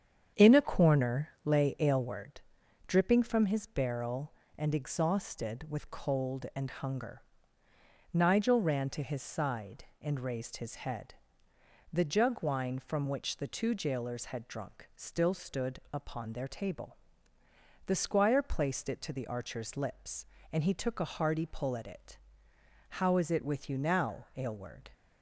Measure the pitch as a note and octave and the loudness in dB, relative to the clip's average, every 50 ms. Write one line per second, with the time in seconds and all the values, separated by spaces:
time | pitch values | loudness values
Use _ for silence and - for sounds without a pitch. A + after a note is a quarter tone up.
0 | _ _ _ _ _ _ _ - G#3 A3 B3 C#4+ C#4+ - - - F3 D#3+ D3+ C#3+ | _ _ _ _ _ _ _ 10 10 12 12 10 8 4 4 6 8 8 8 6
1 | B2 A#2+ A#2+ C3+ D3+ - - _ _ D3 D3+ D3 C#3+ C#3+ - - D#3 D3 C3+ C3 | 4 2 0 -2 -2 -4 -10 _ _ 2 4 4 4 2 2 2 2 2 4 2
2 | B2 B2 G#2 G2+ G#2 D3 _ - - - - _ _ _ _ _ - - - F#3 | 0 -2 -6 -8 -10 -12 _ -20 -20 -20 -20 _ _ _ _ _ -8 2 2 2
3 | F#3 - A#3+ A#3+ A#3 - - A3 A3 F#3 G#3+ A3 - - _ - C3 B2 A#2+ A#2+ | 4 6 4 4 4 2 2 2 2 4 2 -2 -4 -4 _ -2 -2 0 -2 -4
4 | A#2+ A#2+ B2 C3 D3 - - _ _ _ _ - D3+ D3+ C#3+ D3+ C3 - - - | -4 -4 -4 -4 -6 -10 -14 _ _ _ _ -4 -2 -2 -2 -2 -4 -4 -2 0
5 | D#3+ D#3+ F#3+ G3+ - - - - A#2+ G#2+ A#2 B2+ D3+ D#3 D3 D3 - - - - | 2 2 2 0 -2 -6 -8 -6 -6 -6 -6 -8 -8 -8 -8 -8 -8 -8 -12 -6
6 | - C#3+ C3+ C3+ C3 C3 C3 C3 - - _ C#3 C3+ C3 - - - C3+ C3+ - | -2 -2 0 0 -2 -2 -4 -6 -8 -8 _ -6 -6 -6 -6 -6 -6 -4 -4 -6
7 | - F#2 - - - _ _ _ _ _ _ _ _ _ _ _ - - _ _ | -8 -10 -12 -16 -20 _ _ _ _ _ _ _ _ _ _ _ -20 -20 _ _
8 | _ - - E3+ E3+ F3 F#3+ G#3+ G3+ B3 B3 A#3+ F#3+ D#3+ C#3+ C#3 C3+ C#3 - - | _ -4 0 2 4 6 4 4 4 4 2 4 4 2 0 0 -2 -2 -4 -6
9 | C3+ - D3 C3 - - - - D3+ C#3 B2 A2+ G#2 G2 G2 - - - _ _ | -4 -4 -4 -6 -6 -8 -4 -2 -2 -2 -2 -4 -8 -12 -14 -18 -20 -20 _ _
10 | - D3 D3 C3 B2 B2+ B2 A2+ A2+ - - - A#2+ A2+ - - - C3+ A#2+ G#2 | -6 -4 -4 -2 -4 -4 -6 -6 -8 -10 -10 -10 -10 -10 -10 -8 -6 -6 -6 -6
11 | - - - - _ _ _ _ _ _ _ _ _ _ - _ _ - - E3 | -10 -14 -20 -20 _ _ _ _ _ _ _ _ _ _ -20 _ _ -4 -2 -2
12 | F3 C#3+ - G3+ A3+ B3+ A#3+ - - D3+ C3+ C3 B2+ B2+ C3 C3 - - - D3 | 0 2 2 2 2 2 2 -2 -2 -2 0 0 -2 -2 -4 -6 -6 -4 -2 -2
13 | C#3+ C#3 C#3 A#2+ - - - - C#3+ - - - - A3+ A#3 G3+ - D3 C3 B2 | 0 -2 -4 -4 -4 -8 -6 -6 -8 -8 -4 -4 -2 -2 -2 0 -2 -2 -2 -2
14 | A#2+ B2 A#2+ A#2 - - - B2 B2 - - A#2 G2 - - - - _ _ - | -2 -4 -6 -8 -8 -8 -8 -8 -8 -8 -10 -10 -10 -10 -14 -20 -20 _ _ -18
15 | - - - - E3+ F3 F#3+ - - - - C#3 B2+ C3 C3 - - - - C#3+ | -18 -8 -2 0 2 2 0 -2 -10 -8 -4 -4 -4 -4 -4 -8 -14 -10 -10 -8
16 | _ - - B2 A#2 A2 A2+ B2 C3 C#3 - - G3 G3 E3 - G#2+ - - - | _ -8 -8 -8 -6 -6 -6 -6 -8 -8 -6 -4 -4 -4 -4 -6 -10 -14 -14 -20
17 | _ _ _ _ _ _ _ _ _ _ _ - - - - _ - - F#3+ - | _ _ _ _ _ _ _ _ _ _ _ -20 -20 -20 -20 _ -2 -2 -2 -2
18 | - - - G3+ G3+ G#3+ B3 C#4 C#4 - - - D3 C#3 C3 - - - B2+ - | 0 0 2 4 4 6 4 2 2 0 0 0 0 0 -2 -4 -6 -6 -6 -6
19 | - - C3+ C3+ A#2+ - A#2+ B2 A#2+ - - A#2 A2 - - C#3 C#3+ B2+ - - | -6 -8 -6 -8 -6 -4 -6 -6 -6 -6 -8 -8 -8 -6 -4 -4 -4 -4 -4 -8
20 | - - - - - - - - - - - D#3+ D3 F#3 G3 - - A#3+ - - | -16 -14 -14 -14 -14 -16 -20 -20 -16 -4 -2 0 2 2 0 0 -2 -4 -2 -2
21 | E3+ - - - E3+ D#3 D#3+ D#3+ E3 - - - C#3+ C3+ B2 A2+ A2+ - - - | -6 -6 -4 -2 0 0 0 0 -2 -4 -4 -4 -4 -4 -4 -4 -8 -12 -16 -16
22 | - - - - - - - - _ - _ _ _ _ _ - - _ - - | -20 -20 -20 -20 -20 -20 -20 -20 _ -20 _ _ _ _ _ -20 -20 _ -6 0
23 | F#3 F#3 F3+ F3+ E3+ D3+ E3+ D#3+ - C#3 D3 C3+ - - C#3 C3 C#3 D#3+ F3+ F#3 | 2 4 4 4 4 2 0 0 0 0 -4 -4 -4 -4 -4 -2 0 2 2 2
24 | D3 A2+ G2 - A#2+ _ - C3 B2+ A#2+ A2 G2+ F#2+ E2 - C#3 - - - _ | 0 -2 -4 -8 -14 _ -8 -6 -6 -6 -6 -6 -12 -14 -14 -16 -20 -20 -20 _
25 | _ _ _ _ | _ _ _ _